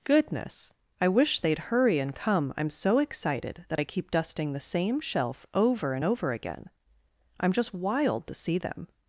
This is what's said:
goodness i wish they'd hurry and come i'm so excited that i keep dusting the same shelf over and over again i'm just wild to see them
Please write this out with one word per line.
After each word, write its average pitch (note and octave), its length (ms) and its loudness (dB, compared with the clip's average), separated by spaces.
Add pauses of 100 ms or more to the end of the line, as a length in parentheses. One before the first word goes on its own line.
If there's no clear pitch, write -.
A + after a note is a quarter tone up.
goodness - 680 0 (260)
i F#3 80 4
wish A3+ 340 4
they'd D#3 280 0
hurry A#3 300 4
and C3+ 160 -2
come E3+ 420 0
i'm D3+ 140 0
so G3+ 260 2
excited E3+ 720 -2
that D#3+ 140 -2
i D3+ 40 0
keep - 280 -4
dusting D#3+ 420 -2
the C#3 60 -4
same G3+ 420 -2
shelf - 520 -4
over G3+ 400 2
and C3+ 120 -2
over F3 300 0
again - 360 -8 (720)
i'm F#3 140 2
just A#3 200 0
wild F#3+ 540 -2
to - 60 -10
see E3 240 -2
them - 320 -8 (200)